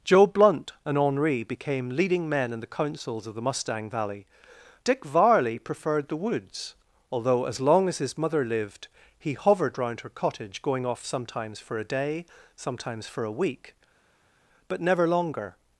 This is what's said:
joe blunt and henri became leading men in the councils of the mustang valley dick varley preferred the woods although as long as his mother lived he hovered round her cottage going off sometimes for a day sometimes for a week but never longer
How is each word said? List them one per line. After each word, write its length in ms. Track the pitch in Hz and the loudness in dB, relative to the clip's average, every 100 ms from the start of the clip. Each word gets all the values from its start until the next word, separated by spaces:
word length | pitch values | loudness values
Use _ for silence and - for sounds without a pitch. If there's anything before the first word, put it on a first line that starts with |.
joe 220 | - 185 | 6 8
blunt 460 | 202 202 208 151 - - | 8 8 6 6 -6 -10
and 140 | 151 143 | -2 2
henri 460 | 143 139 156 127 | 2 2 0 0
became 520 | 110 127 - 135 123 | -4 -8 -4 -4 -2
leading 320 | 131 190 180 160 | -2 0 0 0
men 240 | 147 120 | -2 -2
in 80 | 117 | -6
the 80 | 110 | -8
councils 600 | - 147 156 - 113 104 | -4 -4 -4 -8 -8 -8
of 80 | |
the 60 | 107 | -6
mustang 460 | 123 127 - 110 107 | -4 -4 -6 -6 -6
valley 380 | 117 104 101 - _ - - - _ - | -6 -6 -8 -16 _ -20 -20 -20 _ -2
dick 180 | - | -2
varley 560 | 147 156 214 214 120 - | 0 4 6 6 2 -4
preferred 480 | - - 156 151 143 | -8 -6 -2 -2 -2
the 80 | 156 | -4
woods 600 | 214 156 95 - - _ _ _ _ | -2 -4 -6 -14 -14 _ _ _ _
although 320 | 123 117 123 | -2 2 2
as 180 | 131 107 | 0 -2
long 280 | 131 175 185 | 4 4 4
as 100 | - | -2
his 180 | 135 - | -6 -4
mother 280 | 160 156 | -2 -2
lived 420 | 120 113 104 - - _ - _ | 0 -2 -4 -10 -20 _ -20 _
he 140 | 156 | -8
hovered 440 | 127 202 202 139 123 | 0 4 4 2 0
round 260 | 120 113 | -4 -4
her 80 | 120 | -12
cottage 520 | - 170 - 110 - | -4 -4 -4 -12 -6
going 240 | 147 131 123 | -2 -2 -2
off 180 | 117 | -4
sometimes 540 | - 135 120 123 110 104 | -6 -6 -6 -8 -8 -12
for 220 | - 113 | -8 -8
a 40 | |
day 400 | 104 135 143 160 170 - - | -4 -4 -4 -6 -10 -20 -20
sometimes 540 | - 143 120 131 113 - | -10 -8 -6 -8 -10 -10
for 160 | - | -6
a 80 | 110 | -6
week 420 | 110 175 - - _ _ _ _ _ _ _ _ _ _ | -2 -4 -4 -18 _ _ _ _ _ _ _ _ _ _
but 120 | 185 | -2
never 280 | 170 180 170 | 2 4 4
longer 480 | 175 170 123 101 _ _ | 2 0 -6 -10 _ _